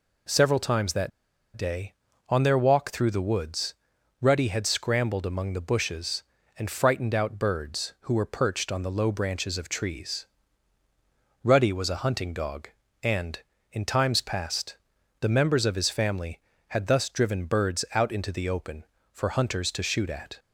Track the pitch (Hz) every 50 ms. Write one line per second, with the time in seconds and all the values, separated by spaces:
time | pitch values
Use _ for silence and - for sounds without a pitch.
0 | _ _ _ _ _ - - - 143 139 143 131 - - 123 110 104 92 - 101
1 | 92 - _ _ _ _ _ _ _ _ - 113 95 87 87 90 98 101 _ _
2 | _ _ _ _ _ - 123 127 135 139 139 131 123 131 139 143 - - - -
3 | 120 113 101 98 92 101 113 98 80 78 78 - - - - _ _ _ _ _
4 | _ _ _ _ 123 131 139 139 135 110 92 113 104 - - - - - 117 120
5 | 123 113 104 98 92 92 90 92 95 98 92 92 85 - 120 113 - - 87 80
6 | 87 - - - _ _ _ _ _ _ _ - 110 101 - - - 127 135 -
7 | 127 113 110 107 107 110 104 101 110 104 92 80 73 73 78 - - - - _
8 | _ - 123 110 104 - - - 135 107 92 - - - 95 92 90 92 92 104
9 | 107 113 104 104 101 95 92 90 - 98 90 92 82 - - - 110 95 82 -
10 | - - - - - _ _ _ _ _ _ _ _ _ _ _ _ _ _ _
11 | _ _ _ _ _ _ _ _ - 113 131 139 127 107 95 92 92 90 90 -
12 | - 135 123 - 92 87 82 82 78 71 69 76 - - _ _ _ _ _ _
13 | - 117 110 92 87 85 80 - _ _ _ _ _ _ - 113 101 - - 131
14 | 135 131 120 - - - - 95 85 82 - - - - - _ _ _ _ _
15 | _ _ _ _ - 107 113 131 147 156 151 131 113 110 95 95 87 - - -
16 | 110 104 101 92 85 85 78 _ _ _ _ _ _ _ - 113 98 92 131 135
17 | - - _ - 123 104 107 92 87 82 - 107 104 95 90 - - - - 110
18 | 117 117 113 104 95 - 85 92 90 90 92 90 - - 78 78 - _ _ _
19 | _ _ _ - - 95 - 131 127 117 - 92 90 - - - 90 - - 117
20 | 104 87 78 69 - - - - _ _